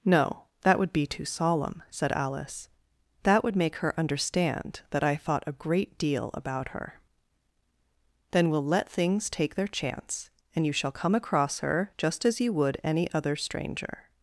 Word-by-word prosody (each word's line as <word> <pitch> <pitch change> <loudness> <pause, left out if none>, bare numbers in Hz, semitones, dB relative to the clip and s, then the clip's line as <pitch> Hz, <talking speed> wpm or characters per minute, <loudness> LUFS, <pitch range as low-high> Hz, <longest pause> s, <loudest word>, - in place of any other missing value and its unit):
"No; 175 -7 +4 0.2
that 190 -1 +6
would 190 -3 +1
be 150 -2 +2
too 145 - -7
solemn," 170 +2 0
said 145 -2 -1
Alice. 135 0 -4 0.5
"That 205 +3 +6
would 235 -4 0
make 165 -4 +1
her 160 0 -1
understand 160 +3 0
that 145 -1 0
I 145 -1 +4
thought 150 -1 -1
a 150 -3 -8
great 170 +5 -1
deal 145 -6 0
about 130 -1 -5
her." - - -10 1.3
"Then 175 -2 +5
we'll 150 -2 +1
let 180 +7 +2
things 195 +4 +1
take 155 -3 -1
their 195 +1 -1
chance, - - -5 0.2
and 165 -1 +2
you 150 - +2
shall 140 -1 0
come 170 +8 +1
across 145 -11 +1
her 190 +5 0
just 160 +8 -1
as 235 +1 +4
you 240 -2 +2
would 140 -4 +1
any 160 +2 0
other 145 -2 0
stranger." 150 - -5
160 Hz, 175 wpm, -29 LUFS, 145-185 Hz, 1.3 s, that